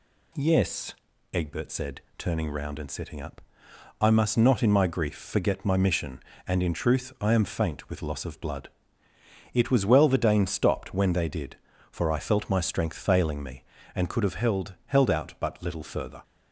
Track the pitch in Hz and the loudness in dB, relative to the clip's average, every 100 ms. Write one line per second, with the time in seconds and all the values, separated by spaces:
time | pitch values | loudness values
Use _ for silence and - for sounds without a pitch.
0 | _ _ _ - 147 156 90 - - - | _ _ _ -4 2 2 2 -4 -10 -14
1 | _ _ _ 90 78 80 76 - 73 69 | _ _ _ -4 -4 -6 -6 -6 -6 -8
2 | _ - - 80 78 73 73 73 71 - | _ -8 -4 -2 -2 -4 -6 -8 -10 -8
3 | 82 76 73 - - _ - - - _ | -10 -10 -12 -14 -20 _ -20 -20 -20 _
4 | 110 110 107 - 117 127 113 104 92 85 | 4 4 4 4 4 4 4 4 2 0
5 | 76 - - 107 90 95 98 95 95 92 | -4 -4 -4 -2 0 -2 0 2 2 0
6 | 69 64 - - - 92 87 85 120 127 | -6 -12 -18 -16 -2 0 0 0 2 0
7 | - - 104 113 101 - 98 73 - 85 | -2 -4 2 2 0 0 -2 -2 -10 -8
8 | 76 73 80 - 78 71 - _ _ _ | -6 -6 -6 -8 -8 -8 -10 _ _ _
9 | _ _ _ - - 123 120 123 98 131 | _ _ _ -20 -4 0 2 2 6 6
10 | 151 127 110 107 95 - 123 - - 92 | 6 4 4 4 2 2 2 0 -4 0
11 | 95 85 82 80 69 - _ _ _ - | 0 0 -2 -4 -8 -14 _ _ _ -2
12 | 82 78 - 107 - 95 - - 82 - | -2 0 0 -2 0 -2 0 -2 -4 -4
13 | - 92 80 73 67 65 _ - - - | 2 2 2 -4 -8 -12 _ -20 -10 -4
14 | 90 - 101 - 117 98 90 - _ 139 | -2 0 -2 -2 -2 -2 -6 -14 _ 2
15 | 120 80 73 - 78 - 87 80 76 82 | 2 0 -4 -6 -6 -4 -8 -6 -8 -6
16 | 65 - - _ _ | -6 -12 -20 _ _